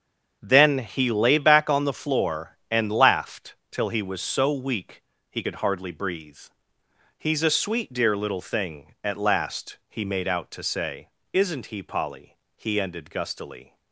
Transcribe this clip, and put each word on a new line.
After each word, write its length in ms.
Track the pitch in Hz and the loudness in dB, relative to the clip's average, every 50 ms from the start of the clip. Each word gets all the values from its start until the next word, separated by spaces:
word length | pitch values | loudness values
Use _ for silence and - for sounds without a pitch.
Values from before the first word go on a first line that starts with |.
| _ _ _ _ _ _ _ _ | _ _ _ _ _ _ _ _
Then 360 | - 98 127 139 151 151 143 131 | 2 6 8 8 8 8 6 0
he 320 | 117 101 - 139 131 123 | -4 -6 -2 0 0 2
lay 260 | 113 104 110 123 147 | 2 4 4 4 4
back 320 | 151 139 156 151 151 147 - | 4 6 6 6 6 6 2
on 160 | 143 143 143 | 0 2 2
the 140 | 143 131 - | 0 -4 -4
floor 580 | - 147 135 120 101 85 80 78 82 - _ _ _ _ | -4 0 0 2 2 0 -2 -4 -6 -10 _ _ _ _
and 220 | 113 113 110 104 | 0 0 0 0
laughed 640 | 107 113 131 123 95 78 73 - - - _ - - _ _ _ | 4 6 6 6 6 4 -2 -6 -16 -18 _ -20 -20 _ _ _
till 200 | - - 113 101 | -4 -2 -2 0
he 100 | 107 110 | 0 -2
was 220 | 101 92 95 90 | -4 -4 -6 -6
so 280 | - - - - 135 143 | -6 -4 0 0 2 2
weak 520 | 147 135 127 139 123 98 - - - - _ _ _ _ _ _ | 0 -2 -2 -2 -4 -4 -6 -10 -20 -20 _ _ _ _ _ _
he 120 | _ 117 | _ -4
could 160 | - 104 85 | -4 -4 -4
hardly 340 | - - 101 98 90 95 90 | -2 0 0 0 -2 -4 -8
breathe. 480 | 82 80 98 95 87 80 78 76 73 - - - _ _ _ _ _ _ _ _ _ _ _ _ _ | -6 -4 -6 -6 -6 -6 -12 -16 -20 -20 -20 -20 _ _ _ _ _ _ _ _ _ _ _ _ _
"He's 240 | _ - 151 160 143 | _ -4 -2 -2 2
a 80 | 160 160 | 0 0
sweet 420 | 147 - - 202 220 240 202 _ | 0 0 -2 -2 -2 -4 -4 _
dear 240 | 123 123 120 110 104 | -2 2 2 2 2
little 260 | 101 104 104 101 92 | 2 -2 -2 -4 -4
thing" 520 | - - - 110 98 87 78 71 71 - - _ - | -4 -4 -4 -2 -2 -4 -6 -12 -16 -20 -20 _ -6
at 140 | 104 101 | -6 -4
last 600 | - 104 104 98 87 78 - - - - - - _ _ _ | 0 2 2 2 2 0 -4 -8 -12 -12 -14 -20 _ _ _
he 160 | _ - 107 | _ -6 -4
made 220 | 98 98 95 90 | -4 -4 -4 -2
out 240 | 95 90 87 - _ | -2 -4 -4 -4 _
to 100 | - - | -14 -8
say, 460 | - - - 95 85 78 71 71 76 _ _ _ _ _ - | -8 -6 -4 -4 -4 -6 -8 -10 -16 _ _ _ _ _ 0
"isn't 320 | 185 202 185 170 131 - - 110 | 0 0 0 -4 -8 -8 -8 -10
he 80 | 101 | -10
Polly?" 560 | 90 - - 87 80 73 69 67 73 _ _ _ _ _ _ | -10 -4 -4 -4 -4 -4 -6 -14 -18 _ _ _ _ _ _
he 240 | _ - 113 107 101 | _ -4 -2 0 0
ended 300 | 98 92 82 85 76 - | -2 -2 -6 -10 -12 -6
gustily. 640 | - 95 87 - - - 80 71 67 64 64 - _ _ _ _ | -6 -6 -6 -6 -8 -10 -10 -12 -12 -16 -16 -20 _ _ _ _